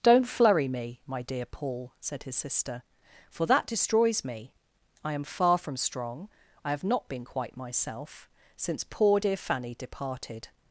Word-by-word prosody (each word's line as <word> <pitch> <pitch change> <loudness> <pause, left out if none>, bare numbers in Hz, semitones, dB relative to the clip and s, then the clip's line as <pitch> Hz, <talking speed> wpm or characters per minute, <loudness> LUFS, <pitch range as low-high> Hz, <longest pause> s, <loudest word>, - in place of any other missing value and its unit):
"Don't 245 +1 +9
flurry 205 - +6
me, 120 -1 -5
my 130 -3 -5
dear 125 0 -5
Paul," 125 -2 -7
said 145 - -6
his 130 -3 -7
sister; 125 -3 -1 0.5
"for 165 - -1
that - - +5
destroys 225 -2 +3
me. 120 -1 -9 0.5
I 155 - -2
am 145 -1 -4
far 175 +3 +4
from 150 -6 -7
strong. 125 - -3 0.3
I 145 - -2
have 145 +4 -2
not 240 +6 0
been 125 -3 -7
quite 125 -1 -6
myself, 125 -1 -4 0.3
since - - -3
poor 205 -1 +4
dear 200 -1 +1
Fanny 125 -9 -3
departed." 130 -2 -8
135 Hz, 160 wpm, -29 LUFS, 125-185 Hz, 0.5 s, Don't